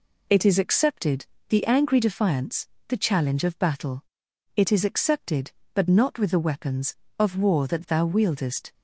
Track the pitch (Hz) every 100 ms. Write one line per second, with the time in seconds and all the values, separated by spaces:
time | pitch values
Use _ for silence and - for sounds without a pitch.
0 | _ _ _ 196 208 190 185 - 302 -
1 | 156 135 - - _ 214 - 262 285 262
2 | 220 - 202 135 127 - - - - 247
3 | - 190 143 139 175 - 170 143 139 131
4 | _ _ _ _ _ - 196 202 196 -
5 | - 302 - 143 135 _ - - 175 180
6 | 262 - 202 180 156 147 139 131 135 -
7 | - - 208 185 202 160 135 165 165 160
8 | 165 196 208 143 127 - - _